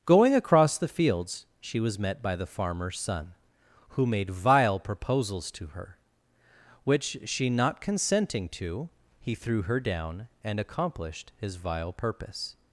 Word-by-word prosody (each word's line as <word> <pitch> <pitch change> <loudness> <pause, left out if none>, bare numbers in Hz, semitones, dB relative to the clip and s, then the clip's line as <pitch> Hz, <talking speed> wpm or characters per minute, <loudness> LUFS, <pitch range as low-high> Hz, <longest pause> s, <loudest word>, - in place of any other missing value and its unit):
Going 215 +10 +9
across 155 - +7
the 170 - 0
fields 150 - 0
she - - -4
was 110 -3 -1
met 95 -1 -3
by 95 -2 -1
the 95 0 -6
farmer's 90 -2 -4
son, 85 +1 -5 0.6
who 135 - +1
made 100 -5 0
vile 100 +2 +5
proposals 105 - -2
to 85 - -11
her, 75 - -14 0.9
which 140 0 +2
she 125 +3 0
not 120 +1 +2
consenting 195 - +1
to, 85 -2 -7 0.3
he 115 - -4
threw 110 -2 -2
her 120 +7 0
down, 95 -1 -5
and 105 -1 -4
accomplished 100 - -5
his 95 -3 -7
vile 85 -1 -5
purpose. 110 +3 -6
105 Hz, 145 wpm, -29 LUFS, 90-135 Hz, 0.9 s, Going